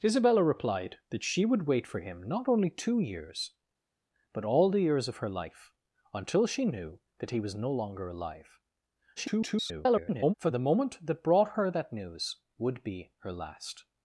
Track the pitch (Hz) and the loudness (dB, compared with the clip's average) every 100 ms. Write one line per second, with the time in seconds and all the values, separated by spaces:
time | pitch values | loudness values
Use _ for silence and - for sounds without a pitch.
0 | 220 247 240 226 165 - 117 95 92 - | 4 6 6 6 4 2 0 -2 -4 -12
1 | _ 123 - - 220 247 147 127 - 101 | _ -6 -2 2 4 2 2 0 0 -8
2 | 90 87 95 202 254 233 185 - - 240 | -6 -10 -4 -2 2 4 2 0 0 0
3 | 139 87 78 - - _ _ _ _ _ | 0 -4 -8 -10 -10 _ _ _ _ _
4 | _ _ _ 107 107 131 190 202 170 143 | _ _ _ -6 2 4 4 4 2 2
5 | 120 - 110 92 82 - - _ _ _ | -2 -6 -6 -4 -8 -12 -20 _ _ _
6 | _ 101 - 180 226 - 247 113 80 85 | _ -10 -2 0 0 0 -2 -2 -8 -12
7 | _ _ 113 117 104 98 123 135 104 95 | _ _ -4 -2 -2 -4 -4 -2 -4 -6
8 | 90 87 85 78 - _ _ _ _ _ | -8 -6 -8 -10 -18 _ _ _ _ _
9 | _ - - 214 220 208 - 170 175 - | _ -10 -4 -2 0 -2 -4 -2 2 2
10 | - 131 143 214 165 123 131 190 277 - | 2 2 2 2 0 0 2 2 2 -6
11 | 160 160 160 180 208 - 190 170 - 110 | -6 -4 4 4 4 0 -2 -2 -6 -8
12 | 92 82 - - _ _ 120 123 110 92 | -8 -8 -10 -10 _ _ -4 -2 -8 -8
13 | 82 _ 101 87 78 73 - - - _ | -12 _ -10 -8 -10 -10 -14 -14 -20 _